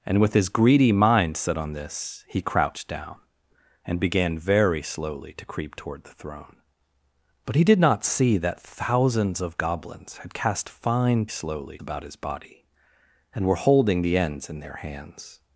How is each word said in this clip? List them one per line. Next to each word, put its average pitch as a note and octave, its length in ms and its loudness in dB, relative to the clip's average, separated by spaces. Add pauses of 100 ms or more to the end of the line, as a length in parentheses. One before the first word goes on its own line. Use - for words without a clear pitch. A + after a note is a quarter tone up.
And G2 140 0
with G#2 140 4
his F#2+ 160 4
greedy B2 420 6
mind G2+ 460 4
set D#2+ 200 -4
on D#2 160 -6
this, - 540 -12
he F#2+ 140 -4
crouched - 460 -2
down, D#2 300 -10 (680)
and F2+ 140 -2
began F2 400 0
very F#2 420 2
slowly D#2 520 -8
to - 120 -16
creep - 300 -8
toward C#2+ 300 -14
the - 80 -20
throne. D2+ 420 -16 (920)
But A2+ 100 -6
he D#3 80 6
did G3+ 160 6
not C3+ 260 4
see A#2+ 320 2
that E2+ 240 -2
thousands A2+ 800 0
of E2+ 160 -6
Goblins - 600 -8
had - 160 -16
cast - 360 -4
fine A#2+ 580 0
slowly D2+ 540 -8
about C#2+ 240 -8
his D2 120 -16
body, - 480 -12 (680)
and F#2+ 120 -2
were F#2 100 4
holding A2+ 440 4
the F2 160 2
ends D2+ 320 -2
in D#2 120 -10
their D2 160 -14
hands. - 640 -14 (140)